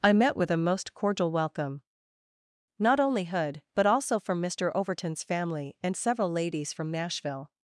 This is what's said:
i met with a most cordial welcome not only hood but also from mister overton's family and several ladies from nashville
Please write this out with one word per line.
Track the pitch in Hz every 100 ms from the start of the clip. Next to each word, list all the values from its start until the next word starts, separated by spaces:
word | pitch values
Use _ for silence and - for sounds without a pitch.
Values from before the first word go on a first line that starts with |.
i | 208
met | 208 254
with | - 175
a | 165
most | 170 190 -
cordial | - 202 202 170
welcome | 160 160 - 143 139 _ _ _ _ _ _ _ _ _ _
not | 220 269
only | 277 247
hood | 170 180 151 147 _
but | -
also | 202 247 - 220
from | - 175
mister | 175 - 175
overton's | 185 196 180 170 160
family | - 175 170 156 139 -
and | 180
several | 190 233 240 185
ladies | 170 170 160 147
from | - 156
nashville | 160 170 - 147 135 143 _